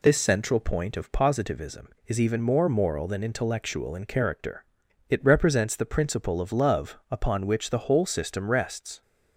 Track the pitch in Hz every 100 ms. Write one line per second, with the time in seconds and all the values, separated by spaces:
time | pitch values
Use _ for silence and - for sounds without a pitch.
0 | 147 147 - 98 - 117 - 87 90 -
1 | - - 139 131 98 78 76 - - _
2 | - 117 113 117 117 139 175 110 92 76
3 | 85 101 110 - 113 113 - - 62 87
4 | 104 131 107 76 - - _ _ _ _
5 | _ 127 135 151 170 135 107 - 113 -
6 | 151 - - 87 87 113 143 82 73 -
7 | _ 123 - 98 98 110 - 120 - 143
8 | 185 - - 98 101 123 90 - - -
9 | _ _ _